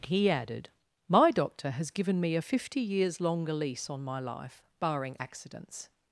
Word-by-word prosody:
He 195 +6 +4
added: 120 -7 -4 0.4
"My 325 - +9
doctor 150 - -1
has 140 +3 -4
given 195 -2 0
me 165 -2 +1
a 165 - +2
fifty 260 - -2
years' 190 -7 0
longer 165 -2 0
lease 150 -4 -4
on 140 -1 -7
my 130 -1 -5
life, 125 0 -9 0.2
barring 140 -6 -2
accidents. 130 0 -11
160 Hz, 165 wpm, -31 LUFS, 135-185 Hz, 0.4 s, My